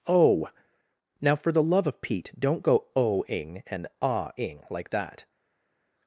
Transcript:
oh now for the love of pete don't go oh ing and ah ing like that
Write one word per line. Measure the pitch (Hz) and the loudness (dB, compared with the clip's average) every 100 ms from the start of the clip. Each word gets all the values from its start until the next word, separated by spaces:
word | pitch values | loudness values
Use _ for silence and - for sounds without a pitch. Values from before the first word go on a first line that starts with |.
| - | 2
oh | 180 151 90 76 _ _ _ _ _ _ _ | 6 6 4 -2 _ _ _ _ _ _ _
now | 143 | -2
for | 147 170 | 0 0
the | 160 | 0
love | 156 185 170 | 2 2 0
of | - | -6
pete | - 98 - - | -6 -6 -6 -4
don't | 135 - | -2 0
go | - 123 - 135 | 2 2 2 0
oh | 117 98 - | 0 0 -2
ing | 101 76 92 - | -6 -6 -14 -10
and | 92 85 _ | -10 -10 _
ah | 135 110 82 - | -2 -2 -6 -8
ing | 120 147 - | -8 -8 -10
like | 90 87 | -10 -4
that | 104 85 - - _ _ _ _ _ _ _ | -6 -6 -12 -20 _ _ _ _ _ _ _